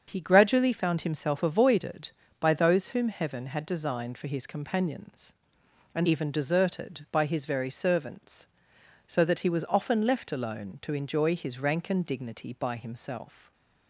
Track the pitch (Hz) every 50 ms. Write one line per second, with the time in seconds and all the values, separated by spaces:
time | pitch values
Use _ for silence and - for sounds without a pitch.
0 | _ - - 190 160 - 180 196 214 202 - 254 254 254 233 - - 180 170 160
1 | - 170 156 - - 151 147 - - 160 147 202 254 269 240 180 - - - -
2 | 151 - _ _ _ _ _ _ - 160 156 147 170 165 175 190 - - - 247
3 | 240 233 196 - 170 143 - 120 123 135 127 156 151 - 185 160 151 147 127 120
4 | 120 120 123 - - 139 143 135 - - - 147 143 - - 190 185 165 135 -
5 | - - - - - - _ _ _ _ _ _ _ _ _ _ _ _ _ 160
6 | 175 175 160 139 160 147 139 151 139 131 170 180 190 175 - - - - 175 -
7 | 147 _ - 156 151 143 165 151 139 - 139 131 127 131 - - - 185 180 165
8 | 143 120 104 - _ - - - - _ _ _ _ _ _ _ - - - _
9 | _ - - 175 170 156 175 - - 185 170 165 156 - - 202 - - 247 214
10 | 214 233 262 - - - 151 131 120 113 107 110 104 98 92 139 - - 151 139
11 | 139 135 - 151 151 160 175 165 - 139 120 127 135 143 156 170 - - 196 185
12 | 170 - 139 123 127 117 110 - - 123 123 _ 135 123 120 113 - 113 117 -
13 | - - 127 - - - - - - - _ _ _ _ _ _ _